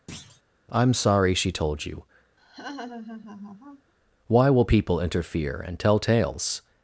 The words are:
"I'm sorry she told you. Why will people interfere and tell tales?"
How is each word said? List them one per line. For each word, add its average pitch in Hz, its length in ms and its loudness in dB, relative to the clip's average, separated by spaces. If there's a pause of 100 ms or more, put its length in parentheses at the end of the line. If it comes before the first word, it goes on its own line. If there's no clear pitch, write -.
(720)
"I'm 123 220 2
sorry 98 400 2
she 92 180 -2
told 76 340 -4
you. 78 200 -12 (2250)
Why 127 240 6
will 120 140 6
people 98 380 2
interfere 85 600 -4
and 87 180 -10
tell 107 220 2
tales?" 107 640 -2 (200)